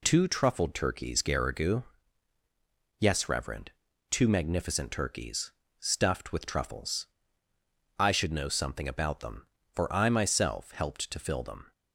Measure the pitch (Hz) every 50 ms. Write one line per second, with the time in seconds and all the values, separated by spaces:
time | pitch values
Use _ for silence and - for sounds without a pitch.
0 | - - - 165 185 180 - - - 127 - - 87 73 - - - 65 58 -
1 | 60 60 60 - - - 71 65 62 65 67 - 80 87 107 120 - - _ _
2 | _ _ _ _ _ _ _ _ _ _ _ _ _ _ _ _ _ _ _ _
3 | 107 101 90 - - - 65 60 - - 55 52 - - _ _ _ _ _ _
4 | _ _ - - 131 110 104 92 76 80 87 87 - - - - 69 - - -
5 | 71 64 - - 60 58 - - - - _ _ _ _ _ _ - - - -
6 | 101 95 92 - - - - 82 - - - 76 - - - - - - - -
7 | - _ _ _ _ _ _ _ _ _ _ _ _ _ _ _ _ _ _ -
8 | 98 101 98 - - 80 80 76 71 71 - - - 69 - - 76 67 64 -
9 | 78 76 73 - - 58 52 53 - _ _ _ _ _ _ - 85 - - 95
10 | 107 117 120 113 104 95 - - 104 71 52 50 - - - - 78 73 - -
11 | - - - 73 - - 76 64 62 - 50 50 - - _ _ _ _